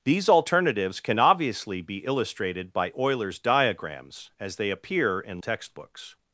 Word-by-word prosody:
These 170 +8 +1
alternatives 165 - +3
can 115 - -1
obviously 110 - +3
be 100 +4 -9
illustrated 90 -6 -4
by 90 -1 -1
Euler's 130 -8 -2
diagrams 70 0 -1
as 95 -3 -8
they 100 - -2
appear 100 - -1
in 90 -2 -12
textbooks. 90 - -9
100 Hz, 135 wpm, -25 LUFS, 90-135 Hz, -, alternatives